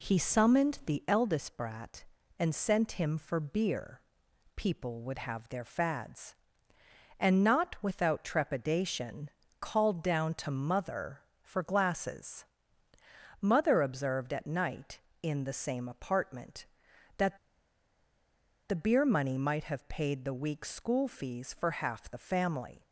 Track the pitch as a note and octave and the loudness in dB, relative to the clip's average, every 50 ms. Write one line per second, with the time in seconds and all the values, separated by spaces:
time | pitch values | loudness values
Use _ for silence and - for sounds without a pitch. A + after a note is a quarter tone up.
0 | - - G3 F3 - - - A3+ A3 A#3 B3 C4+ C#4 D4 C#4+ - - - D3 C#3 | 2 4 4 4 4 4 4 6 6 8 8 6 6 4 0 -2 -2 -2 -2 -2
1 | - - G3 G#3+ B3 G#3+ E3+ C#3 - - _ - B2 A2+ A2 A2 A2+ - - - | 2 2 2 2 4 2 0 -2 -2 -6 _ -6 -6 -6 -6 -8 -12 -12 -14 -20
2 | - - - _ _ _ - - F3 E3 D3+ - - - G#3 A3 A3+ - - - | -20 -20 -20 _ _ _ -4 -2 0 0 0 0 2 4 4 4 2 0 0 -2
3 | E3+ D3+ D#3 D#3 - - E3+ E3 D#3 C#3 - G#3 A3+ G#3 C#3 G#2 - - - - | -2 0 -2 -4 -4 -2 -2 -2 -2 -2 -2 0 0 0 0 -2 -6 -10 -18 -20
4 | _ _ _ _ _ _ _ _ _ - _ - - G3+ - _ - B2 A#2 A#2 | _ _ _ _ _ _ _ _ _ -16 _ -4 -2 -2 -2 _ -4 -6 -6 -6
5 | A#2 B2+ C3+ - - C3 A2+ A2+ A2+ - C3 B2 A#2 - - - E3+ E3 D3+ B2 | -6 -8 -8 -6 -6 -6 -8 -8 -8 -10 -10 -10 -10 -6 -2 -2 0 0 0 -4
6 | A2 - B2+ - - - - _ _ _ _ _ _ _ _ _ - - - - | -6 -10 -12 -14 -16 -16 -18 _ _ _ _ _ _ _ _ _ -20 -20 -20 -20
7 | - _ - - G3 F#3+ F#3+ F#3+ G3 A3 A#3+ D4+ F4+ - - - - G3 F#3 - | -20 _ -6 0 4 6 6 6 6 6 6 4 2 -2 -6 -6 -4 -4 -2 2
8 | F3+ E3 D#3 - - - - E3 C#3+ - C#3+ B2+ - D3+ D#3+ F3 F#3+ - - - | 2 2 2 0 -4 -2 0 0 0 0 -4 -4 0 0 0 2 0 -2 -4 -6
9 | - A#2 G#2 C3+ C#3+ C#3+ _ _ _ _ _ _ - - - G#3+ G#3+ G#3+ F#3+ E3+ | -6 -8 -8 -10 -12 -12 _ _ _ _ _ _ -12 -2 2 4 4 4 2 0
10 | - F#3 E3+ D#3+ D#3+ D#3+ D#3+ - - D3+ C#3 C3 C#3 D#3 F3+ G3+ F#3 - A#2+ G#2+ | 0 0 2 2 2 0 -2 -4 -4 -4 -2 -2 0 2 0 0 0 -2 -6 -6
11 | E2 D2+ C3+ - _ _ _ _ _ - - - E3 - F#3 G3+ F#3+ F3+ E3+ - | -6 -6 -8 -14 _ _ _ _ _ -4 -4 -4 -2 2 2 2 2 2 0 -2
12 | - - - - - - - - - _ _ _ _ _ _ _ _ _ _ _ | -6 -8 -8 -8 -10 -12 -12 -12 -14 _ _ _ _ _ _ _ _ _ _ _
13 | _ - - - - - - - - G3+ A3 C#4+ D#4 E4 B3 F3 C#3+ C3 B2+ B2+ | _ -20 -20 -20 -20 -20 -10 -4 2 4 4 4 6 6 4 4 4 2 -2 -4
14 | C#3 C3+ C3 C3 B2 B2+ C#3+ - - C#3+ D#3 F3 F3+ C#3+ C3 - C#3+ _ - - | -2 -2 -2 -2 -4 -4 -6 -6 -4 -4 -2 -2 -2 -2 -4 -8 -12 _ -20 -20
15 | _ _ _ _ - D#3+ D3 C#3+ C3+ C3+ C3 - - D3 C3 B2 B2 B2 A#2+ _ | _ _ _ _ -4 -2 -2 -2 -2 -2 -4 -4 -4 -4 -4 -4 -6 -8 -10 _
16 | - - F#3+ F#3+ - - - B2 A#2 - - - - _ _ _ _ _ - - | -4 0 0 0 0 -2 -10 -14 -14 -14 -16 -18 -18 _ _ _ _ _ -20 -20
17 | - _ - - G3 F#3+ - - _ _ _ _ _ _ _ _ _ _ _ _ | -20 _ -2 0 0 0 0 -4 _ _ _ _ _ _ _ _ _ _ _ _
18 | _ _ _ _ _ _ _ _ _ _ _ _ _ - G3+ E3 - G#3+ A#3 C4 | _ _ _ _ _ _ _ _ _ _ _ _ _ -4 -4 0 2 4 4 4
19 | D4 C#4 G3+ D3+ C#3 C3+ C3 C3 C3+ D3 D3+ D3+ - - D#3 C3 - _ - - | 4 4 4 2 2 0 -2 0 0 0 0 -2 -2 -4 -6 -6 -6 _ -4 -2
20 | D3+ C#3+ C#3+ C3 B2+ C#3 C3 B2+ C#3+ D3+ D3 - - - - - _ A#3 A#3+ C4 | 0 -2 -2 -2 -4 -6 -6 -4 -4 -4 -4 -4 -4 -6 -6 -4 _ 0 0 0
21 | C#4 B3+ - - C#3 B2+ A#2+ B2 B2 - - - - E3+ D#3 - D#3 B2+ A#2 - | 0 -2 -4 -6 -6 -6 -6 -6 -8 -10 -6 -2 -2 -2 -2 -2 -4 -4 -4 -6
22 | - - - A#2 - - F#3 F3+ F3+ F3 D#3+ C3 A2 D#2+ - - _ _ | -12 -14 -14 -14 -6 -2 0 0 0 0 -2 -4 -6 -10 -16 -20 _ _